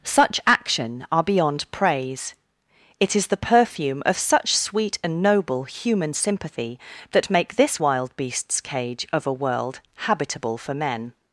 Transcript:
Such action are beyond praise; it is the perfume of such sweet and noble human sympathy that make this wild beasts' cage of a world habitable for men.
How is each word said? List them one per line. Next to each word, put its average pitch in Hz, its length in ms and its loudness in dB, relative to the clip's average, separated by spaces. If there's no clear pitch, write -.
Such - 420 2
action 123 680 0
are 165 120 2
beyond 160 480 0
praise; 131 640 -2
it - 160 2
is 202 120 2
the 196 100 0
perfume 156 680 2
of 185 120 2
such - 380 2
sweet - 480 -2
and 165 180 -2
noble 185 420 2
human 175 500 -2
sympathy 127 680 -4
that - 180 2
make - 260 2
this - 260 2
wild 131 380 2
beasts' - 440 -4
cage 123 520 -6
of 131 140 -2
a 135 60 0
world 127 480 -4
habitable 143 600 -4
for - 180 -8
men. 120 380 -4